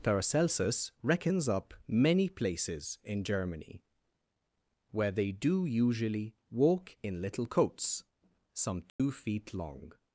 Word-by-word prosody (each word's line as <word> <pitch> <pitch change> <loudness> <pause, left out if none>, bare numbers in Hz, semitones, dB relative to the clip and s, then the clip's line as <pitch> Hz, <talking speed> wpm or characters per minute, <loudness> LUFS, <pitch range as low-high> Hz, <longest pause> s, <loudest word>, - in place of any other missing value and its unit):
Paracelsus 115 - +2
reckons 170 0 +2
up 95 -3 -1
many 160 - +5
places 85 - -3
in 100 -1 -4
Germany, 90 -6 -4 1.1
where 105 -1 +1
they 100 0 0
do 160 - +2
usually 115 -4 +1 0.2
walk 180 - +3
in 95 -5 -5
little 105 +6 -4
coats, - - +1 0.5
some 90 -2 -2
two 130 +10 -1
feet 110 -6 -6
long. 80 -8 -9
110 Hz, 110 wpm, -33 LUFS, 95-140 Hz, 1.1 s, many